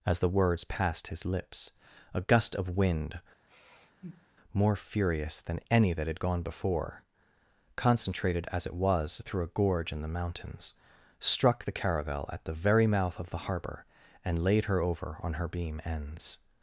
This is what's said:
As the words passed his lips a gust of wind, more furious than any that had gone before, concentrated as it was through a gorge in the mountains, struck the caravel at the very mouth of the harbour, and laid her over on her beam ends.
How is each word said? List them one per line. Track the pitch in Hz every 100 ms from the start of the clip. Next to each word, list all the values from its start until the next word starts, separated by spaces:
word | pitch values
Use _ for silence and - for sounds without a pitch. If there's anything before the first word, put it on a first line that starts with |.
As | - 85
the | 90
words | 98 92 85
passed | - - 92 - -
his | 85 -
lips | 92 - - - _ - - -
a | -
gust | 95 120 -
of | - 92 90
wind, | 95 80 76 85 _ _ _ - - - - _ 180 - _ _ _
more | 98 104 101
furious | - 107 95 78 76 -
than | - 82 _
any | 117 101
that | 80 78
had | 80
gone | 90 87
before, | 87 - 98 82 - - _ _ _ _ _ _ _
concentrated | - 123 120 - 92 95 85 85
as | 90
it | -
was | 90 95 90 78 -
through | - 98
a | 85
gorge | - 98 87 82
in | 76
the | 76
mountains, | 85 87 - - - - - _ - _ _
struck | - - 131 120
the | -
caravel | - 98 80 76 71 -
at | 85
the | -
very | 80 101 110 113
mouth | 104 90 -
of | 82
the | 82 -
harbour, | 90 - - - _ - -
and | 92 85
laid | 90 107
her | 104 92
over | 87 82 76 78
on | 87
her | 78 82
beam | 87 82 78
ends. | 85 80 73 78 - - _ _